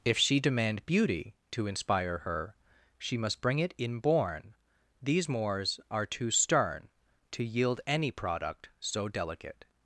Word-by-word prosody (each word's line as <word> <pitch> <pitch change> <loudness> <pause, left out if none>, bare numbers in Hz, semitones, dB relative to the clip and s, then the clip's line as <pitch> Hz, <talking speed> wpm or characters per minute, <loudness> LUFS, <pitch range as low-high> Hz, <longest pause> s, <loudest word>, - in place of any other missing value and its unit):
If 115 -2 +3
she 140 0 +7
demand 115 -8 +1
beauty 185 - +1 0.2
to 115 -4 -2
inspire 95 -3 0
her, - - -5 0.4
she 125 - -3
must 110 -2 -2
bring 125 +4 +2
it 175 +2 0
inborn: 120 - 0 0.5
these 155 +5 +1
moors 100 -6 -1
are 110 -1 -1
too 115 +2 -4
stern - - +4 0.4
to 120 - -3
yield 120 +2 0
any 145 -1 +1
product - - -5
so 105 -1 -2
delicate. 105 - -7
120 Hz, 140 wpm, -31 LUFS, 105-140 Hz, 0.5 s, she